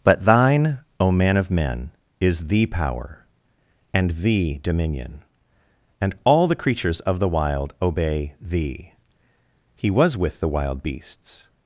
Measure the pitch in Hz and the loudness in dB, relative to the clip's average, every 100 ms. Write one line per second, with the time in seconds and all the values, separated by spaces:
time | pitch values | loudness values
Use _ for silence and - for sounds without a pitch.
0 | - 87 95 117 131 147 156 135 _ _ | 4 4 6 6 6 4 0 -2 _ _
1 | 92 92 92 98 90 87 71 60 62 _ | 2 4 4 2 2 0 0 -4 -8 _
2 | _ _ 92 82 78 107 110 95 73 60 | _ _ 0 0 0 0 0 -2 -4 -4
3 | 62 - _ _ _ _ _ _ _ 95 | -10 -16 _ _ _ _ _ _ _ 0
4 | 92 82 104 107 85 71 87 82 80 69 | 0 0 0 0 0 -2 -2 -2 -2 -4
5 | 62 73 _ _ _ _ _ _ _ _ | -10 -16 _ _ _ _ _ _ _ _
6 | 98 - 123 151 175 165 139 117 90 82 | -4 0 2 4 2 0 -2 -2 -2 -2
7 | - 92 98 82 76 69 71 - 90 80 | -2 0 0 0 0 -2 -4 -4 -2 0
8 | 80 76 73 - 82 87 73 65 - _ | -2 -2 -6 -12 -6 -4 -4 -8 -16 _
9 | _ _ _ _ _ _ _ _ 107 98 | _ _ _ _ _ _ _ _ 0 2
10 | 170 117 85 - 82 73 71 67 - 67 | 2 2 -4 -2 -4 -2 -4 -4 -6 -8
11 | - - - - - _ | -12 -14 -12 -14 -16 _